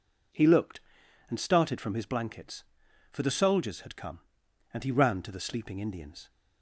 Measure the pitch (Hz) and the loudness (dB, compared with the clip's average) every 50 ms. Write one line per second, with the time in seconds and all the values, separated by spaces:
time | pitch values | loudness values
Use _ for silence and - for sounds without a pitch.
0 | _ _ _ _ _ _ _ - 151 156 170 143 - _ - - _ _ _ _ | _ _ _ _ _ _ _ 4 6 8 8 6 4 _ -14 -20 _ _ _ _
1 | _ _ _ _ _ - 120 110 - - 190 170 160 - 131 110 - 113 101 117 | _ _ _ _ _ -8 -8 -6 0 4 4 4 4 2 -2 -6 -4 -6 -4 -6
2 | 104 _ 131 117 117 110 - 95 80 - - - - _ _ _ _ _ _ _ | -6 _ -4 -4 -4 -6 -10 -14 -16 -16 -18 -18 -18 _ _ _ _ _ _ _
3 | _ _ - - 123 135 - - 196 190 196 185 156 107 85 - - 95 - - | _ _ -8 -4 -2 -2 0 2 2 4 4 2 0 -2 -8 -10 -14 -16 -14 -12
4 | - 82 73 - _ _ _ _ _ _ _ _ _ _ - 117 - 135 123 127 | -12 -12 -12 -14 _ _ _ _ _ _ _ _ _ _ -10 -6 -4 0 4 4
5 | 143 120 101 92 90 - 92 92 - - - 117 107 - 98 95 104 110 92 87 | 4 4 4 -2 -6 -8 -10 -10 -8 -6 -6 -6 -6 -6 -8 -6 -6 -6 -6 -8
6 | 76 73 82 - - _ _ _ _ _ _ _ | -12 -14 -16 -18 -20 _ _ _ _ _ _ _